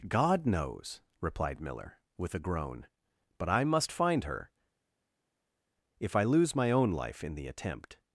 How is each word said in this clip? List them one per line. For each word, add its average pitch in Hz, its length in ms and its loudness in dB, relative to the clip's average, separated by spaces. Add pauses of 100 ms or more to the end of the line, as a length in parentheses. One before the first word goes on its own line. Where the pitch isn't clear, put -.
"God 165 400 4
knows," 69 540 -2 (180)
replied 73 420 -2
Miller, 64 380 -10 (180)
with 90 160 -4
a 92 60 -4
groan. 76 480 -4 (500)
"But 85 120 -2
I 110 140 4
must 156 280 2
find 170 320 2
her, 67 260 -6 (1500)
if - 160 -4
I 104 80 4
lose 151 320 4
my 123 160 2
own 123 220 4
life 64 320 -4
in 78 100 -6
the 69 140 -8
attempt." - 520 -8 (140)